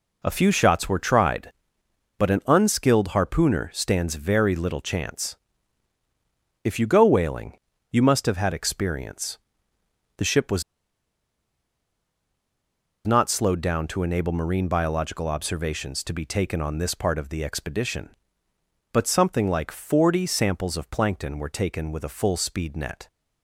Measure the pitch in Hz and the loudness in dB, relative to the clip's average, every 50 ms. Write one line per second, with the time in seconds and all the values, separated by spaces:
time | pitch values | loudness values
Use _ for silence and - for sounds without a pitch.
0 | _ _ _ _ - 85 - - 175 202 190 - - 98 87 - - - 98 87 | _ _ _ _ -4 -4 0 2 2 2 4 4 4 4 4 2 -2 -4 -4 -2
1 | - - 131 117 98 76 60 - - - _ _ _ _ _ _ _ _ _ _ | 0 2 4 4 4 2 0 -4 -8 -14 _ _ _ _ _ _ _ _ _ _
2 | _ _ _ _ 104 92 98 98 _ - 147 185 214 208 - - - 135 120 110 | _ _ _ _ 2 2 2 0 _ 4 4 6 6 2 0 0 2 4 4 4
3 | 101 95 - 104 90 - - 160 170 151 104 71 55 - - - - - 101 90 | 2 2 0 0 0 0 0 2 2 2 2 0 -2 -6 -8 -8 -2 0 0 0
4 | 87 85 80 76 71 90 101 110 110 101 90 82 85 90 - 71 - - - 90 | 0 -2 -4 -4 -2 0 2 4 4 2 2 0 -2 -4 -4 -4 -6 -4 -4 -4
5 | 69 - - - - - - _ _ _ _ _ _ _ _ _ _ _ _ _ | -6 -6 -8 -8 -10 -10 -10 _ _ _ _ _ _ _ _ _ _ _ _ _
6 | _ _ _ _ _ _ _ _ _ _ _ _ _ 113 - - 117 113 - 202 | _ _ _ _ _ _ _ _ _ _ _ _ _ -4 0 0 0 4 6 6
7 | 226 214 139 95 85 73 65 60 53 53 - _ _ _ _ _ _ _ - 120 | 8 8 6 4 2 0 -4 -6 -10 -14 -16 _ _ _ _ _ _ _ 2 4
8 | 127 135 139 - - 123 101 92 101 98 85 82 - - - - 101 92 78 67 | 6 6 4 4 2 -2 0 0 0 -2 -2 -2 -6 -6 -4 -2 -2 -2 -2 -4
9 | 62 52 50 - - - - _ _ _ _ _ _ _ _ _ _ _ _ _ | -6 -10 -10 -10 -10 -10 -10 _ _ _ _ _ _ _ _ _ _ _ _ _
10 | _ _ _ - 101 - - 143 - - 101 90 - _ _ _ _ _ _ _ | _ _ _ -4 -4 2 2 0 2 2 -4 -4 -4 _ _ _ _ _ _ _
11 | _ _ _ _ _ _ _ _ _ _ _ _ _ _ _ _ _ _ _ _ | _ _ _ _ _ _ _ _ _ _ _ _ _ _ _ _ _ _ _ _
12 | _ _ _ _ _ _ _ _ _ _ _ _ _ _ _ _ _ _ _ _ | _ _ _ _ _ _ _ _ _ _ _ _ _ _ _ _ _ _ _ _
13 | _ 107 113 120 - - - - 113 98 92 87 80 90 85 80 80 78 - 98 | _ 4 4 4 4 2 0 0 2 2 0 2 0 0 0 0 -2 -4 -2 -2
14 | 90 85 87 87 85 87 85 85 80 82 92 95 92 85 90 85 82 80 78 80 | -2 0 0 0 0 0 -2 -2 -2 0 0 0 0 0 0 0 0 0 -2 -2
15 | 80 - - - 82 80 76 78 - - 95 80 82 80 76 - - 69 67 - | -4 -4 -6 -6 -4 -4 -4 -4 -4 -6 -6 -4 -4 -4 -6 -6 -10 -10 -10 -10
16 | - - 85 82 80 - - 101 95 - - 82 76 76 76 78 87 85 - _ | -8 -6 -6 -6 -6 -4 -2 -4 -2 -2 -2 -4 -2 -2 -2 -2 -4 -4 -4 _
17 | - 87 80 78 73 71 82 78 78 73 - - _ 82 71 107 120 - - 71 | -2 -2 -2 -2 -6 -8 -6 -6 -6 -6 -6 -8 _ -6 -6 -4 -4 -4 -6 -8
18 | 50 - _ _ _ _ _ _ _ _ _ _ _ _ _ _ _ _ - 117 | -10 -12 _ _ _ _ _ _ _ _ _ _ _ _ _ _ _ _ -2 0
19 | - - - - 185 180 - 123 104 95 90 80 78 - - - - - 147 151 | 0 2 2 2 2 2 2 0 0 2 0 0 -2 -6 -12 -16 -4 0 2 4
20 | 160 170 170 185 185 175 - - 113 101 90 - 92 90 80 85 76 _ - - | 4 4 2 0 -2 -2 -2 0 0 0 0 -2 -4 -4 -4 -6 -8 _ -2 0
21 | 110 107 92 - - 69 73 73 73 71 - - 101 85 - 82 78 80 78 78 | 0 0 0 -4 -6 -8 -6 -6 -8 -8 -4 -4 -4 -4 -2 -6 -6 -6 -6 -8
22 | 80 76 - - - 101 90 82 - - _ 95 85 78 71 78 73 62 - _ | -8 -10 -6 -2 0 0 0 0 -4 -4 _ -6 -6 -4 -6 -6 -8 -8 -8 _
23 | - _ _ _ _ _ _ _ | -18 _ _ _ _ _ _ _